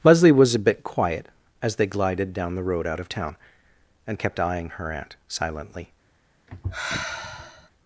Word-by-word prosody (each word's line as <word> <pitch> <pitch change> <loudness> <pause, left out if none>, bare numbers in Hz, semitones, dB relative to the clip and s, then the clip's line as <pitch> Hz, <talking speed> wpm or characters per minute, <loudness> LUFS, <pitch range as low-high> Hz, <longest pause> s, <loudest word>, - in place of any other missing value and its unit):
Leslie 165 +1 +11
was 135 -4 +7
a - - +2
bit 100 - +2
quiet - - -2 0.3
as 110 -3 -1
they 110 - +3
glided 95 -1 -2
down 90 -1 -4
the 95 - -5
road 90 -2 -2
out 80 0 -4
of 90 - -9
town, - - -6 0.7
and - - -5
kept - - -4
eyeing 85 -1 -2
her 80 +1 -8
aunt 70 -4 -10
silently. 80 -2 -7
90 Hz, 155 wpm, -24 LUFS, 85-110 Hz, 0.7 s, Leslie